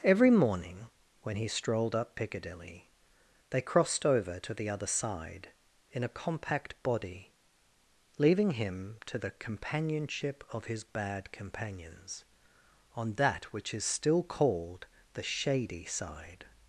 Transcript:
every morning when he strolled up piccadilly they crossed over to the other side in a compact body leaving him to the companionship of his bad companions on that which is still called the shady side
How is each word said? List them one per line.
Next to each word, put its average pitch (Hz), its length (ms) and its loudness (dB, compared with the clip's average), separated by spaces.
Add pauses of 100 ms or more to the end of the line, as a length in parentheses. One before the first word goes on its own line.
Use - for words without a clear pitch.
every 240 280 10
morning 98 560 4 (340)
when 107 160 -4
he 107 140 -2
strolled 113 440 0
up 113 220 -2
piccadilly 87 760 -8 (600)
they 135 100 2
crossed - 460 2
over 95 340 2
to - 140 -8
the 104 160 -4
other 101 180 -4
side 90 600 -4 (420)
in 120 140 -2
a - 100 -8
compact - 680 -4
body 95 500 -4 (840)
leaving 180 340 6
him 104 560 -4
to 127 100 -6
the 107 140 -4
companionship 151 1200 -4
of 113 140 -6
his 113 200 -6
bad 101 480 -6
companions 95 920 -12 (720)
on 110 200 -4
that 135 360 2
which 104 220 -6
is 107 100 -6
still 170 400 2
called 90 640 0 (300)
the 123 80 -8
shady 104 600 -2
side - 640 -10 (220)